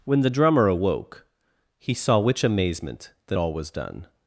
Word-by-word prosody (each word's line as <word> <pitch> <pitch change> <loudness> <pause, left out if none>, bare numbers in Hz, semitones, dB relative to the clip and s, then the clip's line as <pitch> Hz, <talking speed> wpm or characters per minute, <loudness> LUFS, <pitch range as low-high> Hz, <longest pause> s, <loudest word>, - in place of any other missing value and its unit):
When 140 0 +2
the 130 - +3
drummer 145 -3 +4
awoke, 95 +1 -2 0.5
he - - -4
saw 110 -2 +2
which 125 +4 0
amazement 95 -7 -2
that 95 - -2
all 85 -3 -2
was 80 -1 -8
done. - - -11
105 Hz, 170 wpm, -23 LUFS, 90-130 Hz, 0.5 s, drummer